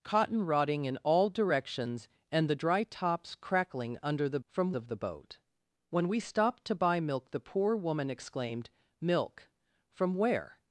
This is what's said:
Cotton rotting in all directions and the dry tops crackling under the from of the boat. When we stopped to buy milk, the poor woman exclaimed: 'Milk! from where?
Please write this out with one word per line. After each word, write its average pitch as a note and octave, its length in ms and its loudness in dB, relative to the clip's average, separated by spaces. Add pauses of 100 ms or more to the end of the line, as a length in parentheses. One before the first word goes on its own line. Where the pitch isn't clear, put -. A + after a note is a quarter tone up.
Cotton A3 400 2
rotting D3 420 2
in C3 180 -2
all F3 260 4
directions C3+ 760 -2 (240)
and D#3+ 180 2
the D3+ 60 2
dry E3+ 280 0
tops - 520 -4
crackling C3 640 -2
under D3 260 0
the C#3 180 -2
from F#3 280 -2
of A#2 140 -4
the A#2+ 80 -4
boat. F2+ 420 -8 (540)
When F3 160 2
we G#3+ 120 0
stopped A3 460 0
to A3 100 -2
buy F3 240 2
milk, D3 320 -2
the - 80 -4
poor G3+ 360 0
woman D#3 340 -2
exclaimed: A#2+ 640 -6 (280)
'Milk! E3 480 0 (400)
from F#3 280 -2
where? F#3 420 0 (120)